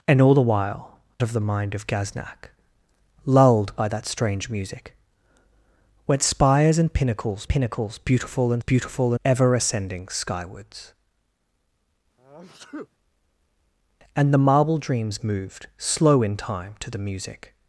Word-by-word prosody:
And 140 -4 +6
all 135 +1 +8
the 140 - +5
while 105 -5 -2 0.2
of 120 -2 -1
the 115 - -2
mind 105 -1 -3
of 105 0 -9
Gaznak, 100 0 -7 0.8
lulled 125 -6 +5
by 110 -2 -2
that 105 +1 -7
strange 100 -3 -3
music, 100 -4 -10 1.1
went 140 -1 +1
spires 145 +3 +4
and 165 -2 +2
pinnacles 110 -5 -3
pinnacles 115 -5 -3
beautiful 125 -1 -1
and 120 -1 -3
beautiful, 125 0 -1
ever 130 -1 +3
ascending 95 -6 -2
skywards. 95 +4 -8 3.2
And 145 -1 +3
the 140 - +6
marble 145 +4 +4
dreams 115 -7 -5
moved 100 -3 -7
slow 145 -6 +3
in 105 -1 -2
time 100 -1 -9
to - - -10
the 115 - -9
music. 100 -2 -10
115 Hz, 120 wpm, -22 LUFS, 100-135 Hz, 3.2 s, all